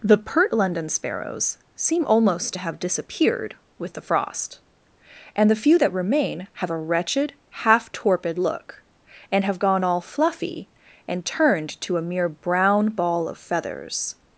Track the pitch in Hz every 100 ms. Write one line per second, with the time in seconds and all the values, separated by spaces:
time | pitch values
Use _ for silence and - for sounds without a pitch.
0 | 202 214 - 320 381 226 190 170 156 -
1 | 127 95 - 110 - - _ - - 339
2 | 302 220 220 170 - 185 180 160 180 -
3 | - - 311 - 107 - _ _ - -
4 | - 156 - - - - _ _ _ _
5 | _ - - - 214 220 285 339 220 180
6 | 180 294 196 156 190 - 175 165 160 165
7 | 175 277 285 - _ - 226 233 - -
8 | 220 180 170 165 180 - - - _ _
9 | _ - - 196 196 185 196 190 180 175
10 | - - 320 - - - 190 _ - -
11 | - 180 - - 311 170 156 - - 175
12 | 170 180 175 151 175 180 196 208 214 214
13 | 175 170 165 - - 170 123 69 - -
14 | - - _